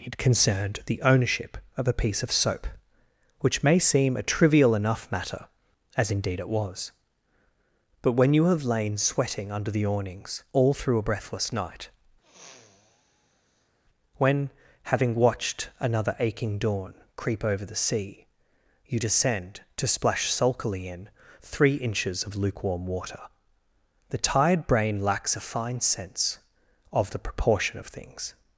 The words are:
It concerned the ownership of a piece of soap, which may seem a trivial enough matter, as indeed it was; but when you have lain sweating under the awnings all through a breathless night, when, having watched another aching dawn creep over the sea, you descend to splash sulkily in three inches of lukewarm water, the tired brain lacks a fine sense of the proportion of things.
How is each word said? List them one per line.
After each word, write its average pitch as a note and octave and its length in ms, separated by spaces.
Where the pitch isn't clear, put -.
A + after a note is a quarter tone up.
It - 140
concerned G#2 680
the A#2 160
ownership C3 560
of B2+ 100
a B2 60
piece - 300
of B2+ 80
soap, - 340
which - 200
may D3 160
seem C3+ 400
a A2 60
trivial D3 500
enough A2 380
matter, - 360
as A2 140
indeed G2 300
it F#2 100
was; G#2+ 420
but B2+ 120
when C3 200
you D#3 120
have E3+ 180
lain A2 340
sweating G#2 540
under G#2 180
the G#2 160
awnings G2+ 580
all C3+ 200
through B2+ 240
a G#2+ 60
breathless - 500
night, G2 380
when, C#3 340
having A#2+ 280
watched - 560
another A2+ 400
aching A2 380
dawn G2+ 380
creep A2+ 280
over G2+ 220
the - 80
sea, G2+ 500
you A#2+ 100
descend G#2+ 640
to B2+ 100
splash - 460
sulkily A2 540
in F2+ 240
three C#3+ 340
inches G#2+ 480
of G2+ 140
lukewarm F#2+ 500
water, F#2 360
the - 80
tired D#3+ 500
brain G#2+ 340
lacks G2+ 320
a G#2+ 60
fine A#2+ 400
sense - 580
of A2 160
the - 100
proportion - 600
of - 80
things. - 480